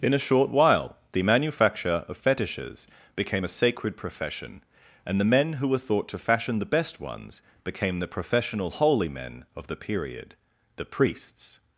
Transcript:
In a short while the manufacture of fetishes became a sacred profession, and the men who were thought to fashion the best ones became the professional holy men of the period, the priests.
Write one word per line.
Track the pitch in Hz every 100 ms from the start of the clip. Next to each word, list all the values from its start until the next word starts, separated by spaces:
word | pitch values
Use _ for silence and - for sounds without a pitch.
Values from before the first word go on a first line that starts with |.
In | 147
a | 139
short | - 131 139
while | 131 156 92 65 - _
the | 95
manufacture | 95 120 151 - 107 - 90 85 -
of | -
fetishes | 139 131 104 - 62 - - - _
became | - 101 98
a | 90
sacred | - 123 120 107 90
profession, | 87 - 76 - 58 50 _ _ _ _
and | - 98
the |
men | 104 131 156
who | 147 135
were | 131
thought | - 104 -
to | 92
fashion | - 117 - 113
the |
best | 98 151 160 -
ones | 69 55 53 - _ _
became | 95 - 98 90
the | 87
professional | - - 120 - 107 87
holy | - 151 131 82
men | 65 64 60 - -
of | -
the |
period, | 76 - 104 71 62 - - _ _ _ -
the |
priests. | - - 123 - - - - - _